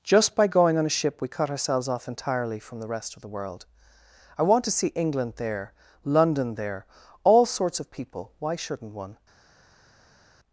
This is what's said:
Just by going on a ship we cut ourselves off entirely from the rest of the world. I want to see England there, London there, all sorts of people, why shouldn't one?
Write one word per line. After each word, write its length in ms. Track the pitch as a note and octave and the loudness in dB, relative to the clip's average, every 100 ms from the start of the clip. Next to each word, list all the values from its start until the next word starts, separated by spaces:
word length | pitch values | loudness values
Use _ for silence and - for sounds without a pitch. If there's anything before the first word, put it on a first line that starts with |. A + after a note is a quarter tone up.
Just 320 | - G3 A3 | 6 4 4
by 120 | - G#3 | 2 4
going 320 | F3+ E3+ D#3+ | 6 4 4
on 60 | |
a 100 | D#3 | 0
ship 260 | - D3 - | 0 -2 -4
we 60 | C3 | -8
cut 240 | - D3 | -4 -4
ourselves 360 | C#3 - C3 B2+ | -2 -2 -2 -2
off 200 | B2 - | -6 -6
entirely 520 | A#2+ - B2+ A#2 G#2+ | -8 -4 -4 -4 -6
from 200 | - A#2 | -10 -12
the 80 | A2 | -8
rest 280 | A2+ - | -8 -8
of 60 | - | -14
the 60 | G#2+ | -12
world. 400 | G2+ G2 F#2 - _ _ _ _ _ - | -8 -8 -10 -18 _ _ _ _ _ -16
I 60 | - | -2
want 240 | E3 A#3 | 4 4
to 60 | A#3+ | 2
see 160 | - F3+ | -2 -2
England 480 | - E3 C#3 A#2+ - | 0 -2 0 -4 -4
there, 360 | A2+ G#2 G2 _ _ _ | -6 -6 -8 _ _ _
London 520 | C#3 D3+ E3 C#3+ B2 | 0 4 4 2 -2
there, 320 | A2 G#2 F#2+ - - - - | -4 -6 -8 -12 -20 -20 0
all 220 | F#3 A3+ | 6 6
sorts 340 | A#3+ - F3+ - | 4 0 -2 -2
of 120 | D3 | -8
people, 420 | - B2 F#2+ F#2 _ | -10 -10 -10 -12 _
why 160 | D3+ E3+ | -6 -6
shouldn't 380 | - C#3+ A2 | -8 -10 -10
one? 260 | G#2 F#2+ G#2 _ _ _ _ _ _ _ _ _ _ _ _ _ | -12 -12 -14 _ _ _ _ _ _ _ _ _ _ _ _ _